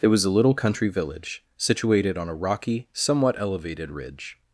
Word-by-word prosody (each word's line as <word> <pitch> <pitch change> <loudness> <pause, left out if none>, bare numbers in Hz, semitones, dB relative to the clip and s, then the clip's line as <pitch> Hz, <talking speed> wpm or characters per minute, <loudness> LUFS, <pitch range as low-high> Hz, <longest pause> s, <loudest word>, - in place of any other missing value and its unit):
It - - +6
was 110 -2 +5
a 95 - +2
little 115 +7 +5
country 110 -3 0
village, 95 - -6
situated 100 -4 +2
on 85 -1 -6
a 85 - -7
rocky, 105 +8 -3
somewhat 135 -2 +2
elevated 85 -6 -6
ridge. 70 -3 -12
100 Hz, 170 wpm, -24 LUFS, 85-115 Hz, -, It